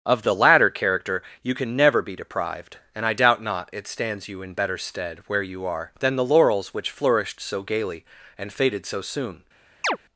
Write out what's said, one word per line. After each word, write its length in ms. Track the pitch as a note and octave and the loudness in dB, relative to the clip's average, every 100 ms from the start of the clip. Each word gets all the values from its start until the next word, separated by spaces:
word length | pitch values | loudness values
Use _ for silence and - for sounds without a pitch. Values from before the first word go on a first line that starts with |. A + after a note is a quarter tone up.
Of 200 | - A#2+ | 2 2
the 100 | A2+ | 2
latter 380 | G2 C3 D#3+ G#2 | 4 6 8 6
character 500 | - G2+ F#2 - F#2 - - | 2 0 0 -2 -6 -8 -10
you 100 | B2 | -6
can 220 | B2+ A#2+ | -4 -4
never 260 | B2 D3 A#2 | 4 4 4
be 140 | G2 | -2
deprived, 640 | F#2 - F#2+ E2+ E2 - - _ | -12 -8 -4 -4 -6 -14 -20 _
and 100 | A2 | -4
I 80 | A2+ | -4
doubt 260 | A2 B2 A#2 | 4 4 4
not 300 | A2 F#2 - | -2 -6 -6
it 140 | G#2 | -12
stands 420 | - - A#2 G#2 - | -12 -6 -6 -6 -8
you 140 | F#2+ | -12
in 140 | F#2+ | -8
better 240 | F#2 G2 F2+ | -4 -2 -4
stead 400 | - - F2 E2 - | -6 -6 -8 -8 -4
where 160 | G2+ | -4
you 200 | F#2+ F#2 F#2 | -4 -6 -4
are, 240 | E2 E2 _ | -4 -8 _
than 160 | C3+ | -2
the 100 | B2+ | 0
laurels 480 | B2+ D#3 C#3 G2+ - | 4 6 6 2 -2
which 160 | G#2+ - | -8 -8
flourished 500 | - C#3 A2+ G2+ - | -2 2 2 0 -10
so 220 | - G2+ | -8 -8
gaily, 420 | G2 G#2+ G2+ E2 _ - - | -4 -4 -4 -8 _ -20 -20
and 160 | - G2+ | -12 -12
faded 360 | - C3+ G#2 - | -2 -2 -2 -6
so 160 | G2+ | -8
soon. 400 | F#2 D3 A#2+ D#2+ _ _ _ _ - - _ | -6 -8 -8 -10 _ _ _ _ -6 -6 _